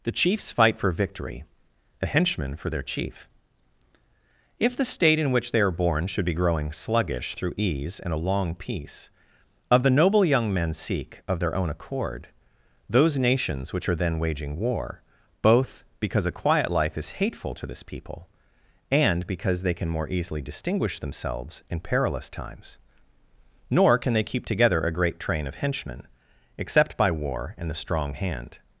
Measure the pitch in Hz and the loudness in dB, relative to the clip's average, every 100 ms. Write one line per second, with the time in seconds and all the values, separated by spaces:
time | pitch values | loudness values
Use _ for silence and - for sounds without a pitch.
0 | - - 175 214 - - 113 - 98 85 | -2 2 2 2 -2 4 4 4 -2 0
1 | 98 - 64 64 - _ _ _ _ _ | -2 -2 -10 -10 -14 _ _ _ _ _
2 | 82 156 175 - 67 71 - 73 64 - | -2 2 0 0 -4 -4 -4 -4 -4 -6
3 | 60 - - _ _ _ _ _ _ _ | -6 -10 -20 _ _ _ _ _ _ _
4 | _ _ _ _ _ _ 247 247 254 - | _ _ _ _ _ _ 0 2 -2 4
5 | 160 156 147 127 - 117 101 87 87 76 | 4 4 2 0 2 2 2 2 2 2
6 | 90 - 87 80 90 80 76 - - 113 | 0 0 0 2 2 2 -2 -4 0 0
7 | 92 62 - - 90 - 101 71 73 - | 0 -4 -6 -4 -4 0 0 0 -4 -4
8 | - 80 87 98 90 82 - 98 69 - | -2 -2 0 0 -2 -4 -6 -6 -6 -10
9 | - _ _ _ _ _ _ 127 131 131 | -10 _ _ _ _ _ _ 4 6 6
10 | 180 208 180 131 113 92 82 82 - 87 | 6 6 4 2 2 0 0 -2 -2 -4
11 | 64 - - 87 87 92 87 76 - 135 | -4 -14 -4 0 0 0 -2 -4 -6 -4
12 | 85 60 - _ _ _ _ _ - 117 | -4 -6 -14 _ _ _ _ _ 0 4
13 | 160 139 123 131 - 69 67 92 - 82 | 4 4 2 2 0 -4 -4 -2 0 0
14 | 87 80 80 76 71 76 117 101 60 - | 0 0 -2 -2 -6 -4 -2 -2 -6 -12
15 | _ _ _ _ 110 120 131 - - _ | _ _ _ _ 6 6 4 -8 -20 _
16 | 104 110 87 - - 160 110 85 78 - | 0 0 0 0 2 2 2 0 0 -2
17 | - - 208 - 73 64 69 - - 65 | -6 -2 -4 -2 -8 -6 -8 -8 -8 -12
18 | - - - _ _ _ _ _ _ 143 | -10 -14 -14 _ _ _ _ _ _ 2
19 | 127 87 87 87 101 90 92 85 85 80 | 2 0 -2 -2 0 0 0 0 -2 -2
20 | 78 90 85 78 69 - - 196 107 - | -2 -2 -2 -4 -6 -6 -4 -2 -2 -4
21 | 73 - 67 60 64 - _ 82 - 127 | -6 -4 -4 -6 -8 -10 _ -6 -2 0
22 | 117 67 - - 57 55 - - _ _ | 0 -2 -6 -10 -12 -14 -18 -20 _ _
23 | _ _ _ _ _ _ _ 135 185 123 | _ _ _ _ _ _ _ 4 6 4
24 | 135 113 - 95 - 98 117 85 82 82 | 2 0 0 -4 -4 2 4 4 0 0
25 | 85 - - 80 71 - 143 139 - 60 | 0 0 -4 -2 -4 -4 -4 -4 -8 -12
26 | - _ _ _ _ - 98 151 151 - | -14 _ _ _ _ -10 2 2 2 2
27 | 101 80 73 62 67 - 82 73 - 80 | 2 2 -2 -4 -6 -6 -6 -4 -2 -2
28 | 71 71 95 67 58 - _ _ | -2 -4 -4 -4 -10 -16 _ _